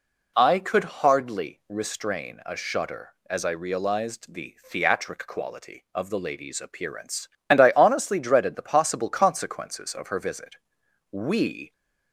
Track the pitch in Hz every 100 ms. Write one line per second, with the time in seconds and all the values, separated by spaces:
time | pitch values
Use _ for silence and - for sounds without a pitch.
0 | _ _ _ - 127 185 190 208 170 -
1 | 147 135 123 101 78 - _ 104 107 -
2 | 107 92 62 57 - 87 - 101 78 60
3 | - _ _ 92 87 85 90 92 98 104
4 | 113 113 - 85 65 _ - 92 82 -
5 | - 80 - - 65 - - - _ 90
6 | 95 104 85 71 69 - 67 - 82 55
7 | - - - _ _ 143 127 - 185 277
8 | - 196 120 131 101 76 - 147 160 135
9 | 113 - 196 - - - - - - -
10 | - 95 92 76 - - _ _ _ _
11 | _ 98 117 220 120 65 71 _ _ _
12 | _